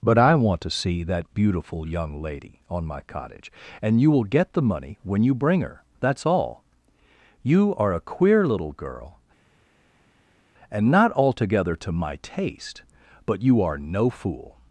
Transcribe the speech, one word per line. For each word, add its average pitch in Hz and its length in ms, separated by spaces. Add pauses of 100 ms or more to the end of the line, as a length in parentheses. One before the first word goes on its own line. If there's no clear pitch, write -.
But 113 140
I 127 160
want 110 280
to 87 100
see 87 320
that 85 320
beautiful 87 520
young 80 320
lady 76 400 (120)
on 85 160
my 71 140
cottage, - 500 (320)
and 113 180
you 151 80
will 143 140
get 131 300
the 170 80
money 76 420
when 98 180
you 127 140
bring 151 260
her. - 220 (160)
That's 135 260
all. 143 380 (800)
You 190 340
are 101 160
a 85 80
queer 202 460
little 85 240
girl, 69 480 (1500)
and 107 220
not 208 220
altogether 104 640
to 90 160
my 80 300
taste, - 580 (460)
but 104 120
you 123 220
are 76 160
no 92 320
fool." - 480 (120)